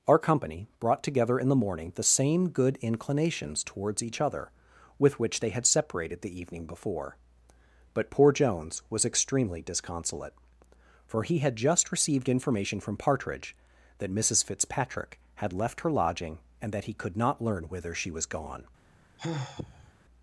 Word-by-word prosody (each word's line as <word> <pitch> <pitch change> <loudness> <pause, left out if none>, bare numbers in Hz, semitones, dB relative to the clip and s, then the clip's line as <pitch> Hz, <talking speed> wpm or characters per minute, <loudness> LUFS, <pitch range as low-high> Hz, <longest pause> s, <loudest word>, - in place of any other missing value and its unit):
Our - - +9
company 105 - -1
brought 115 - +1
together 125 -5 +2
in 130 +1 +1
the 140 - +5
morning 90 -9 -1
the 110 - -4
same 160 +10 +5
good 135 -3 +2
inclinations 120 - -2
towards 100 +1 -4
each 115 -1 -6
other, - - -2 0.5
with 145 -1 +4
which 115 -1 -1
they 115 - -1
had 120 +1 -5
separated 90 - +3
the 90 -4 -9
evening 85 -2 -12
before; 85 -6 -8 0.8
but - - -2
poor 145 +1 +8
Jones 110 - -1
was 110 0 +4
extremely 120 -6 +1
disconsolate; 85 -1 -5 0.7
for 110 -1 -2
he 170 +1 0
had 140 -4 +1
just 150 +10 +4
received 140 -7 +2
information 120 -6 0
from - - -6
Partridge, - - -2 0.4
that 100 -2 -6
Missus 110 +3 +5
Fitzpatrick - - -3 0.2
had 105 -3 -4
left 110 +8 -4
her 170 - -1
lodging, 85 - -1 0.2
and 105 - -6
that 100 -2 -5
he 110 - -7
could 105 - -8
not 120 +2 +1
learn 105 -7 -2
whither 85 0 -9
she 95 +1 -3
was 80 -1 -3
gone. - - -10
115 Hz, 155 wpm, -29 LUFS, 90-135 Hz, 0.8 s, Our